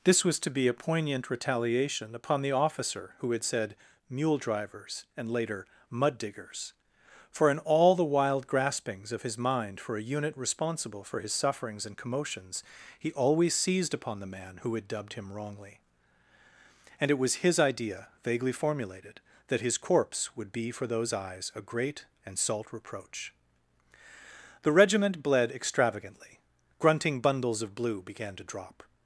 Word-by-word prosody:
This 185 0 +8
was 165 -3 +3
to - - -1
be 130 -2 +2
a 120 - +3
poignant 140 -1 -1
retaliation 120 -1 -1
upon 140 +5 -1
the 140 0 0
officer 155 +4 0
who 125 -2 -1
had 115 -1 -3
said 110 -3 -1 0.3
"mule 150 +3 +1
drivers," 105 -4 -5
and 115 - -7
later 115 -5 -3 0.2
"mud 130 +3 +2
diggers," 110 -3 -9 0.6
for 150 -2 +5
in 140 - -1
all 160 +4 +7
the 180 -2 +2
wild 140 -2 +2
graspings 130 -6 -1
of 115 - -5
his 120 -4 -5
mind 120 -5 -1
for 115 -3 -5
a 105 - -6
unit 150 +5 -2
responsible 130 -5 -3
for - - -6
his 105 0 -4
sufferings 125 -7 -1
and 100 -2 -13
commotions 120 -8 -5 0.3
he 155 - -5
always 155 +6 +4
seized 185 -3 +2
upon 110 -4 -5
the 100 - -10
man 95 -1 -13
who 120 - -2
had 110 -3 -5
dubbed 105 0 -7
him 100 -5 -11
wrongly. 100 -1 -12 1.2
And 145 - +3
it 145 - +3
was 130 +6 +2
his 175 -1 +6
idea, 120 -8 +1 0.2
vaguely 120 +2 0
formulated, 125 - -4 0.3
that - - +1
his - - +2
corpse - - +1
would 105 -3 -10
be 115 +2 -4
for 125 +2 -5
those 115 -1 -1
eyes 95 -1 -5
a 110 - -10
great 120 +7 -4 0.2
and 95 -1 -5
salt 110 +1 0
reproach. 115 - -10 1.3
The 155 - +4
regiment 200 -1 +7
bled 130 -5 +4
extravagantly. - - -1 0.4
Grunting 155 -4 +4
bundles 125 -5 +2
of 105 -3 -7
blue 115 -4 -3
began 100 +1 -10
to - - -11
drop. - - -12
120 Hz, 165 wpm, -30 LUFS, 110-145 Hz, 1.3 s, This